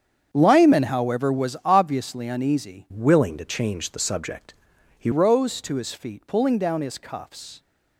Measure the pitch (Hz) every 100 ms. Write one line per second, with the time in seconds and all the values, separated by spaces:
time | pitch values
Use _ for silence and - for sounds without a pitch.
0 | _ _ _ 143 170 294 330 170 117 127
1 | 123 120 139 131 127 135 160 190 170 135
2 | - 123 120 123 131 147 107 92 - 98
3 | 123 170 101 78 85 - 113 92 - -
4 | - 92 78 - - _ _ _ _ _
5 | 117 139 196 240 254 - - 139 113 -
6 | 123 101 _ 208 269 233 180 165 139 -
7 | - 113 - - - - _ _ _